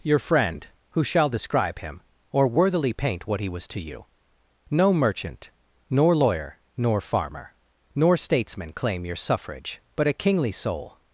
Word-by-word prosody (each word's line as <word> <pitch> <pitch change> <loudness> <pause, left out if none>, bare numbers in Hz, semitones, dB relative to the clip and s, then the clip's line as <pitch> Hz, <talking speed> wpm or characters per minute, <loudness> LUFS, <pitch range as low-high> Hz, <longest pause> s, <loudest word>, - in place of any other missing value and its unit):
Your 150 -1 +4
friend! 125 - +1 0.3
Who 160 - +1
shall 155 0 +3
describe 115 -4 -1
him, - - -11 0.3
or 135 -1 +4
worthily 165 0 +2
paint 115 -6 -4
what 105 -2 -1
he 100 - -4
was 90 -1 -6
to - - -7
you? 80 -5 -11 0.6
No 185 +6 +5
merchant, 115 - -1 0.4
nor 155 +6 +5
lawyer, 110 - +1 0.2
nor 115 -4 +1
farmer, - - -4 0.4
nor 165 +5 +5
statesman 100 - -1
claim 95 -6 -3
your 85 0 -6
suffrage, - - -4
but 150 0 +2
a 145 - +2
kingly 175 - +1
soul. - - -4
130 Hz, 155 wpm, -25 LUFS, 100-155 Hz, 0.6 s, No